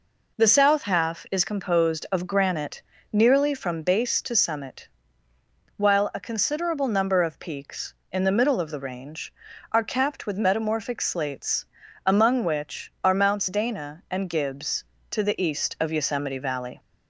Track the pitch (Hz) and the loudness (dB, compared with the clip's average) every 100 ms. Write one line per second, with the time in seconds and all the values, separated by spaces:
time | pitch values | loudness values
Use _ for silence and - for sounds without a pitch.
0 | _ _ _ - 220 277 277 302 - 180 | _ _ _ 0 4 6 6 4 2 2
1 | 165 170 - 190 - 208 - 170 165 160 | 2 -4 -4 -4 -2 -4 2 4 4 0
2 | - 170 180 196 190 165 147 - _ _ | -2 -2 0 2 2 0 -4 -8 _ _
3 | _ 208 233 277 294 277 185 165 156 196 | _ 4 6 6 4 0 -2 0 2 2
4 | 240 - - 214 - 147 135 - - _ | 0 -4 -2 -2 -2 -4 -6 -12 -20 _
5 | _ _ _ _ _ _ _ - 202 202 | _ _ _ _ _ _ _ 2 4 4
6 | 202 202 - 226 - 302 349 302 269 202 | 2 -4 -6 -4 -2 -2 -2 0 0 2
7 | 190 185 170 - - 143 - - - _ | 2 2 2 -2 -8 -8 -10 -12 -12 _
8 | _ 185 190 202 269 226 156 147 135 127 | _ 0 2 4 2 2 -2 -4 -6 -8
9 | 135 160 - _ - - - 226 220 247 | -12 -12 -14 _ -20 -20 -2 -2 0 -2
10 | 277 - - 190 202 214 220 220 214 233 | -2 -2 -6 0 0 2 0 -4 -4 -6
11 | - 180 147 139 - - - _ - - | -4 -2 -4 -6 -6 -6 -8 _ -20 -4
12 | - 202 226 254 185 151 151 - - _ | 0 4 4 2 0 -2 -4 -12 -14 _
13 | 190 190 202 208 - 202 233 196 147 156 | 0 2 2 0 -2 -2 -2 -4 -8 -12
14 | _ 190 185 160 139 139 - - - _ | _ -4 -2 -2 -2 -4 -6 -8 -8 _
15 | _ - 202 208 175 147 - - 160 156 | _ -2 -2 0 -2 -2 -6 -4 -2 -2
16 | - 143 143 135 135 127 127 - _ _ | -2 -2 -2 -4 -4 -4 -6 -12 _ _